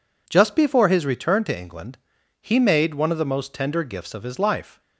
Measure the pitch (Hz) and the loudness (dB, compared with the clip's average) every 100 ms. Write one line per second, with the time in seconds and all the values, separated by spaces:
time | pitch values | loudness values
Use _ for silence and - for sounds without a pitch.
0 | _ _ _ 170 214 - 294 262 196 185 | _ _ _ 4 4 4 4 4 4 2
1 | 143 123 - 208 214 90 90 85 101 - | 0 -2 0 0 -2 -6 -8 -10 -12 -14
2 | _ _ _ _ - 240 240 151 160 147 | _ _ _ _ -2 2 4 2 0 -2
3 | 160 160 143 135 127 - 139 165 143 95 | -2 -2 -2 -4 -6 -4 -4 -2 -4 -8
4 | - 107 120 123 208 120 - _ _ | -10 -10 -10 -2 -2 -2 -8 _ _